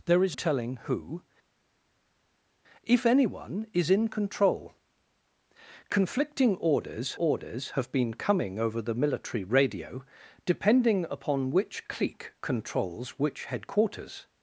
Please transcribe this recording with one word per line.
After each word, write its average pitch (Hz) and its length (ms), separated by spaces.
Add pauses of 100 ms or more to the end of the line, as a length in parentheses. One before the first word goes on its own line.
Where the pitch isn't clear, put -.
There 180 180
is 175 120
telling 131 520
who, 117 400 (1600)
if 233 220
anyone, 190 680
is 165 160
in 214 200
control. 196 640 (1160)
Conflicting 214 680
orders 131 580
orders 131 560
have - 220
been 120 220
coming 113 440
over 113 240
the 113 120
military 120 500
radio 113 600 (420)
depending 214 640
upon 135 420
which - 340
clique - 460 (100)
controls 113 800
which 143 260
headquarters. - 800 (160)